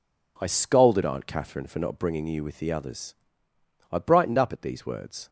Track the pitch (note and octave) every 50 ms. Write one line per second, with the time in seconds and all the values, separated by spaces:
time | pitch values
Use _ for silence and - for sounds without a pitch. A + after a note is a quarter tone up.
0 | _ _ _ _ _ _ _ - F#2 F2+ - - - - - B2+ B2+ B2 G2+ G2
1 | D#2 D2 C2+ C2 - - - D#2 D2+ - - C#2+ C2+ C#2 - E2 E2+ A1 - -
2 | F#2 F2 E2 D#2 D2+ D#2+ D#2+ D#2 D2 D2 D2 - D#2 D#2+ E2 D#2 C#2 C2 A#1 -
3 | - - _ _ _ _ _ _ _ _ _ _ _ _ _ _ _ _ - F2
4 | - - E3 F3 E3+ - A#2 C3 B2+ - - - - C#2 B1+ - - B1 A#1 G#1
5 | G1+ - - - - _